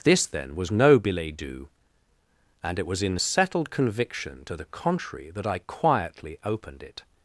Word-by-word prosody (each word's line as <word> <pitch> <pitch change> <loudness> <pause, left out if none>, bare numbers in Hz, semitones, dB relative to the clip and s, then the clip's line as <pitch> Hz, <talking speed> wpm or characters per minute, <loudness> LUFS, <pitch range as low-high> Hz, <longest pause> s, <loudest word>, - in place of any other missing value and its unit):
This 180 +1 +7
then 70 +2 -8
was 90 -1 -5
no 135 +6 +9
billet 85 -8 -3
doux; 70 -2 -11 0.9
and 85 +1 -3
it - - -3
was 95 +2 -3
in 95 -3 -1
settled 180 - +2
conviction 120 - -3
to 85 - -9
the 75 0 -12
contrary 170 - -4
that - - -8
I - - -2
quietly - - -1
opened 105 -10 -6
it. - - -14
95 Hz, 165 wpm, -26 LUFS, -, 0.9 s, no